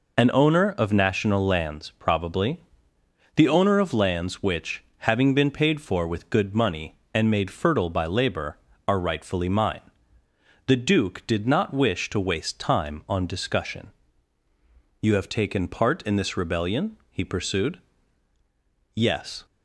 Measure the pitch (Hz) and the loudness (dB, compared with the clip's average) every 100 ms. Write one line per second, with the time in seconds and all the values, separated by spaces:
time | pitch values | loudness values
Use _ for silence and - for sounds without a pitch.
0 | _ - 123 131 151 165 202 - 107 104 | _ 2 4 6 4 4 2 0 2 4
1 | 95 95 107 101 98 90 80 76 - _ | 4 2 0 2 2 2 -2 -8 -16 _
2 | - 82 85 92 104 170 _ _ _ _ | 0 0 0 -2 -2 -4 _ _ _ _
3 | _ _ _ - 151 160 196 202 190 113 | _ _ _ 2 4 6 4 2 0 2
4 | 98 87 90 - 98 82 - - _ _ | 2 0 -4 -4 -2 -2 -6 -12 _ _
5 | - 113 135 135 143 - 156 156 - 92 | 0 2 2 4 0 0 -2 -2 -2 -2
6 | 85 85 - 113 98 107 110 78 78 _ | -2 -6 -2 0 0 0 -2 -2 -12 _
7 | _ 110 110 104 95 - 170 143 87 87 | _ 0 2 2 -2 0 0 2 0 -2
8 | 82 101 131 80 73 - _ _ - 98 | -2 0 -2 -2 -8 -10 _ _ -2 0
9 | 87 80 - 92 90 101 104 - - _ | 0 -4 -4 -2 0 0 0 -4 -14 _
10 | _ _ _ _ _ _ - 131 120 190 | _ _ _ _ _ _ 0 0 4 2
11 | 95 - - 110 113 156 214 139 127 87 | 2 -6 -4 -2 2 0 0 0 0 0
12 | - 107 92 82 - - - 120 76 76 | -4 -2 -2 -2 -4 -8 0 0 -2 -10
13 | - 98 90 90 - 98 - - - _ | -4 -2 -2 -4 -2 -4 -4 -12 -16 _
14 | _ _ _ _ _ _ _ - _ _ | _ _ _ _ _ _ _ -20 _ _
15 | 107 101 - - 101 101 87 - 117 - | 2 2 0 -4 -2 -2 -4 0 0 0
16 | 107 101 95 - 82 87 87 113 220 220 | -2 -2 -2 -4 -4 -2 -2 -2 -4 -8
17 | _ - 90 92 - 95 120 - _ _ | _ -8 -4 -6 -4 -2 -2 -6 _ _
18 | _ _ _ _ _ _ _ _ _ - | _ _ _ _ _ _ _ _ _ -2
19 | 113 73 - - - _ | 0 -2 -8 -16 -18 _